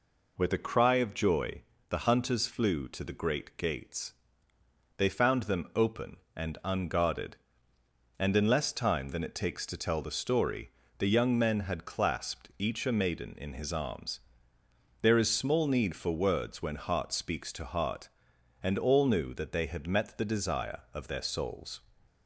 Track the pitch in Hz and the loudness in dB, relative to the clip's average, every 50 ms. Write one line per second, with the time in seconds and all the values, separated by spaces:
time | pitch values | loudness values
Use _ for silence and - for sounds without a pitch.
0 | _ _ _ _ _ _ _ - 90 90 95 85 - - - 123 120 123 127 127 | _ _ _ _ _ _ _ 0 2 2 2 0 -2 0 4 6 6 6 6 4
1 | 123 104 98 - 107 98 85 73 62 - - - - _ _ _ _ _ - 85 | 2 0 -2 2 4 4 4 4 0 -4 -8 -12 -16 _ _ _ _ _ -4 0
2 | - 117 120 123 123 - 127 110 - - - - 117 104 87 73 65 62 - - | 2 4 2 4 2 0 -2 -2 -2 -4 -2 0 2 2 2 0 -2 -6 -8 -10
3 | - - 85 - - 82 76 71 - - _ - - 82 76 60 - - - - | -10 -10 -8 -4 -2 -2 -2 -2 -6 -10 _ -4 -2 -2 -2 -4 -8 -12 -12 -10
4 | - - _ _ _ _ _ _ _ _ _ _ _ _ _ _ _ _ _ - | -10 -10 _ _ _ _ _ _ _ _ _ _ _ _ _ _ _ _ _ 0
5 | 98 95 - - 123 127 131 127 101 104 98 87 82 - - 113 113 110 113 - | 0 0 4 4 4 4 4 2 0 0 -2 -2 -2 -2 2 2 2 2 0 -6
6 | 52 50 - - _ _ _ - 82 80 73 - - 95 95 92 92 78 - 87 | -10 -10 -12 -20 _ _ _ -6 -6 -6 -6 -6 -4 -2 -2 -2 -2 0 2 2
7 | 85 82 78 - - - - _ _ _ _ _ _ _ _ _ _ _ _ _ | 2 2 0 -2 -6 -8 -10 _ _ _ _ _ _ _ _ _ _ _ _ _
8 | _ _ _ - 95 98 95 104 104 107 123 147 147 - - - 127 107 87 73 | _ _ _ -2 0 4 4 4 4 4 4 2 2 -2 -6 -2 0 0 0 0
9 | 67 69 78 85 82 - - - 98 90 - - - - - - - - 82 78 | -2 -4 -4 -4 -4 -4 -4 -4 -4 -4 -4 -6 -8 -8 -8 -6 -4 -2 -2 -2
10 | 76 78 - - - - 127 120 90 65 53 53 57 - _ _ _ _ _ _ | -4 -4 -8 -6 -4 0 0 2 2 0 -2 -6 -10 -14 _ _ _ _ _ _
11 | 101 101 104 117 120 127 123 117 117 113 110 104 95 92 90 82 - - - - | 2 4 4 4 4 4 4 4 2 2 2 0 -2 -2 -4 -6 -6 -8 -2 0
12 | 104 82 65 - - - - - - - - - 101 110 117 - - 127 117 107 | 0 0 0 -2 -6 -10 -10 -12 -14 -20 -8 -4 -2 -2 -2 -2 -2 0 2 2
13 | 98 90 82 71 64 50 - - 73 73 65 67 76 71 82 80 73 62 50 50 | 2 2 0 -2 -6 -10 -8 -10 -8 -8 -6 -8 -6 -4 -2 -2 -2 -4 -6 -8
14 | - - - - - - - _ _ _ _ _ _ _ _ _ _ _ _ _ | -8 -10 -12 -12 -14 -20 -20 _ _ _ _ _ _ _ _ _ _ _ _ _
15 | - 113 117 117 110 - - - - 135 151 165 160 143 135 127 113 95 80 - | 4 6 6 6 6 2 0 -2 0 0 0 0 2 2 2 2 2 0 -2 -2
16 | - 87 82 80 95 98 87 69 58 53 - - - 78 73 71 - - 87 78 | -2 -2 0 2 2 2 2 2 -2 -6 -8 -6 -6 -4 -4 -6 -2 -2 0 0
17 | - - - - - - 85 76 - - - - 78 - - 85 80 64 50 - | 0 -2 -6 -6 -4 -4 -6 -6 -6 -10 -10 -10 -10 -4 -2 -2 0 0 -2 -6
18 | - - _ _ _ _ _ _ _ _ _ _ - 95 98 107 - 127 135 143 | -12 -20 _ _ _ _ _ _ _ _ _ _ -2 0 0 2 4 6 6 6
19 | 143 135 110 85 69 64 65 - 78 73 - 85 82 78 87 80 71 85 95 104 | 6 4 4 2 2 -2 -6 -8 -8 -4 -2 -2 -2 -2 -4 -6 -4 0 0 0
20 | - - - - 113 104 110 104 87 92 78 65 57 55 - - - _ - 76 | 0 -2 -6 -6 -2 -2 -2 -2 -2 -2 -2 -2 -4 -6 -10 -14 -16 _ -10 -10
21 | 69 - 69 64 - - - - 69 60 - - - - - - _ _ _ _ | -6 -6 -8 -6 -6 -6 -4 -4 -4 -4 -6 -10 -12 -14 -14 -14 _ _ _ _
22 | _ _ _ _ _ | _ _ _ _ _